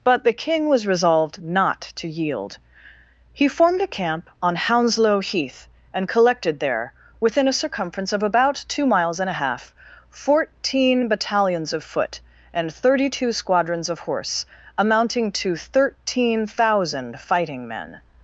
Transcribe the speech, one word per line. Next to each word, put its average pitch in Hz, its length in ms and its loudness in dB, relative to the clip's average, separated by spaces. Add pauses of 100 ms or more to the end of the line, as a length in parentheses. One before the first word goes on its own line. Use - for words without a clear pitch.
But 247 200 4
the 233 100 4
King 311 340 0
was 247 200 2
resolved 170 560 2
not 175 400 0 (140)
to 175 120 -10
yield. 151 500 -6 (760)
He 285 160 2
formed 359 320 2
a 381 60 -2
camp 165 420 -6 (120)
on 175 140 2
Hounslow 226 640 2
Heath, 165 480 -6 (240)
and 190 160 -4
collected 233 500 2
there, 123 360 -2 (260)
within 262 280 2
a - 120 0
circumference 196 540 -6
of 202 80 -2
about 240 440 2
two 285 200 -2
miles 175 340 2
and 190 80 -2
a 170 80 -4
half, 135 380 -6 (340)
fourteen 262 1000 0
battalions 180 640 0
of 156 100 -6
foot - 380 -4 (320)
and 165 180 -4
thirty 262 380 2
two 240 240 -2
squadrons 170 560 0
of 165 100 -4
horse, - 460 -6 (320)
amounting 220 540 2
to 175 260 -4
thirteen 240 880 0
thousand 170 760 0
fighting 151 480 -2
men. 82 320 -12 (240)